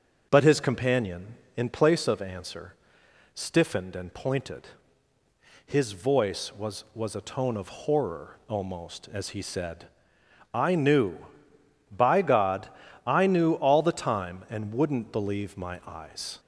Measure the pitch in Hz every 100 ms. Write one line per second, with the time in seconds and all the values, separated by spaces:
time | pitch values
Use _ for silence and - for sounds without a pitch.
0 | _ _ _ 143 143 147 - 113 127 123
1 | 101 87 101 120 _ - 120 - 151 165
2 | - 107 95 92 - 85 87 _ _ _
3 | _ _ _ - - 165 165 98 92 90
4 | 90 - 135 135 - 73 - - _ _
5 | _ _ _ _ _ - _ 143 117 95
6 | 123 139 104 87 - 98 107 95 - 110
7 | 110 101 - - 131 107 90 - - 151
8 | 110 80 73 - _ 107 95 90 85 -
9 | - 104 - 104 92 98 87 82 - _
10 | _ _ _ _ _ 117 151 180 139 147
11 | 101 82 - - _ _ _ _ _ 101
12 | 123 180 175 117 95 95 113 - - -
13 | - 151 190 180 160 156 139 147 165 -
14 | 143 107 90 92 - 110 107 113 151 131
15 | 107 113 101 101 101 - 90 90 - 82
16 | 76 - - -